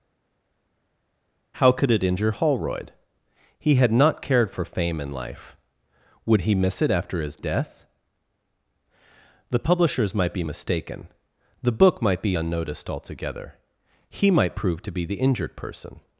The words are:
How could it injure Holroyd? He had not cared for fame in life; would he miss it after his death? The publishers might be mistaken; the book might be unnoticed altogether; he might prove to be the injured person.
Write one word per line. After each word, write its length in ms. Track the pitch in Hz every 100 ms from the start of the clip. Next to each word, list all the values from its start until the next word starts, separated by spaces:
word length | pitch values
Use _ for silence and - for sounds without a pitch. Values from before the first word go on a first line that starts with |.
| _ _ _ _ _ _ _ _ _ _ _ _ _ _ _ -
How 120 | 131
could 180 | 127 127
it 140 | 110
injure 300 | 90 90 107
Holroyd? 580 | 107 160 123 76 50 - _ _ _ _ _ _ _
He 180 | 151
had 140 | 131 123
not 320 | 113 151 -
cared 300 | - 127 107
for 140 | -
fame 340 | 82 - 85 80
in 140 | 71
life; 420 | 67 58 64 - _ _ _ _ _ _ _
would 160 | - 107
he 120 | 85
miss 280 | 95 95 -
it 100 | 147
after 300 | 90 - 87
his 160 | 76 -
death? 480 | 78 90 151 - _ _ _ _ _ _ _ _ _ _ _ _ _ _ _ _ _
The 140 | 123
publishers 480 | 147 170 170 - 104
might 200 | 104 87
be 100 | -
mistaken; 680 | 82 80 - 87 - 50 90 _ _ _ _ _
the 100 | 120
book 300 | 113 190 185
might 220 | 110 92
be 120 | 104
unnoticed 560 | 87 82 82 82 - -
altogether; 680 | 73 - 80 76 57 50 _ _ _ _ _ _
he 220 | - 196
might 240 | 175 90
prove 260 | - 98 82
to 100 | -
be 120 | 87
the 140 | 85 95
injured 380 | 131 123 78 -
person. 420 | - - - - _